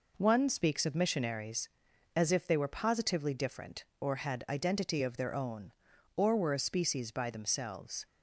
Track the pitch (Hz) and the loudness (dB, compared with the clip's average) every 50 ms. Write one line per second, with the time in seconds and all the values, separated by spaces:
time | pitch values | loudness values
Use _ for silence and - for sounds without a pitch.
0 | _ _ _ - 190 214 226 247 277 269 - - - 160 143 - - 160 131 160 | _ _ _ 2 4 6 6 6 4 2 2 2 2 2 2 2 -2 0 2 2
1 | 180 175 - 143 123 117 117 110 107 110 113 - - - _ _ _ _ _ _ | 2 2 2 0 0 0 -2 -4 -6 -6 -6 -6 -8 -8 _ _ _ _ _ _
2 | _ _ _ 165 175 151 185 175 - - 165 147 143 139 - - - 220 233 220 | _ _ _ 2 4 4 4 2 4 2 2 2 2 -2 -2 -2 0 0 2 2
3 | 220 - 185 160 143 147 135 123 139 123 - - 98 - - - - _ _ _ | 0 0 0 0 0 -2 0 0 -2 -4 -4 -8 -12 -12 -12 -16 -18 _ _ _
4 | - 143 135 131 - 147 131 120 - - 143 139 - 175 196 196 190 - 170 147 | -2 -2 -2 0 -2 -4 -4 -4 -4 -4 -4 0 0 0 0 0 0 0 0 0
5 | 131 127 120 - 127 - - 139 135 123 113 107 98 - _ _ _ _ - _ | 0 0 -2 -2 -4 -2 -2 -2 -4 -4 -6 -8 -10 -14 _ _ _ _ -20 _
6 | _ _ _ - 196 214 226 220 180 151 139 135 - - - 185 175 - - 135 | _ _ _ 2 4 4 4 4 2 2 2 0 -2 -2 0 0 0 0 0 -2
7 | 120 113 - 135 123 120 117 110 104 - - - 127 107 98 92 95 117 - - | -4 -4 -4 -4 -4 -4 -6 -6 -4 -4 -2 -2 -4 -6 -8 -10 -10 -10 -10 -10
8 | - _ _ _ | -10 _ _ _